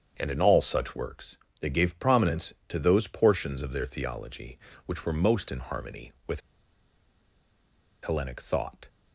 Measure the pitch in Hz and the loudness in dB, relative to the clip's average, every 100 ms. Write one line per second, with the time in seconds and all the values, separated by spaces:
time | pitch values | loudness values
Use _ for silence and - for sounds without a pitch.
0 | _ - 69 69 95 87 - 67 60 62 | _ -8 -4 2 6 6 6 0 -2 -6
1 | 62 - - - _ _ 78 73 87 - | -8 -8 -16 -16 _ _ -2 0 0 0
2 | 131 127 90 82 - - _ 82 80 98 | 2 4 2 0 -6 -10 _ 0 4 4
3 | - - 110 98 73 67 67 67 65 69 | 2 4 4 4 -2 -6 -6 -6 -6 -6
4 | 64 57 55 - 62 - - - - 85 | -6 -8 -10 -12 -14 -16 -20 -16 -8 -4
5 | - 78 98 113 - 65 64 60 57 53 | -2 2 4 4 0 -6 -6 -8 -8 -14
6 | - _ - 73 _ _ _ _ _ _ | -16 _ -6 -6 _ _ _ _ _ _
7 | _ _ _ _ _ _ _ _ _ _ | _ _ _ _ _ _ _ _ _ _
8 | - 78 67 62 - 65 55 - - _ | -4 -4 -4 -10 -4 -4 -4 -12 -20 _
9 | _ | _